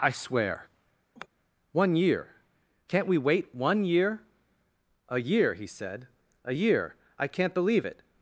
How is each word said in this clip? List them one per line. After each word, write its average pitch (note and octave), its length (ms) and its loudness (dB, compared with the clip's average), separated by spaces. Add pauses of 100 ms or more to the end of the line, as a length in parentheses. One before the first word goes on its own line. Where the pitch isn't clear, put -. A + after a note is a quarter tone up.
I C#3 80 2
swear. A2 580 -2 (1040)
One F3 240 2
year. D3 400 0 (500)
Can't F3+ 200 0
we F#3 100 2
wait D3 380 0
one F3 300 0
year?" F#3 380 0 (880)
"A B2 100 -2
year," C3+ 360 2
he G2+ 100 -12
said. G#2 440 -10 (360)
"A B2+ 80 -6
year. C#3+ 460 0 (200)
I C#3 120 -4
can't F#3 240 -2
believe F#3 340 0
it. - 160 -10 (200)